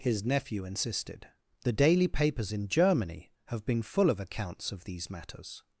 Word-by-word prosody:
His 110 -5 0
nephew 125 -7 -1
insisted. 100 +4 -4 0.4
"The 125 - +2
daily 165 +10 +6
papers 145 - 0
in 105 -1 -4
Germany 155 - +2 0.2
have 115 -2 -6
been 115 -2 +1
full 195 - +3
of 105 - +1
accounts 100 -1 -6
of 95 -4 -11
these 90 0 -7
matters. 85 -4 -12
110 Hz, 165 wpm, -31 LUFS, 100-140 Hz, 0.4 s, daily